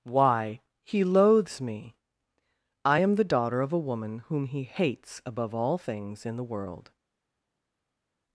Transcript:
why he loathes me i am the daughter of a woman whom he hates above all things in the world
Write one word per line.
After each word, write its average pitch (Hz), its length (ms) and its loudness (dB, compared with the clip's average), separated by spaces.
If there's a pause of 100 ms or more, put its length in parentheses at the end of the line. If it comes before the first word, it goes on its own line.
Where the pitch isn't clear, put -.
why 120 580 2 (220)
he 202 200 0
loathes 196 580 4
me 113 340 -10 (880)
i 143 160 4
am 196 180 4
the 214 100 2
daughter 123 340 2
of 139 140 -2
a 170 40 0
woman 113 420 -4 (100)
whom 143 160 -2
he 135 180 -6
hates - 640 -4
above 113 280 -6
all 123 240 0
things 104 480 -8
in 117 120 -6
the 127 60 -8
world 98 480 -10 (1400)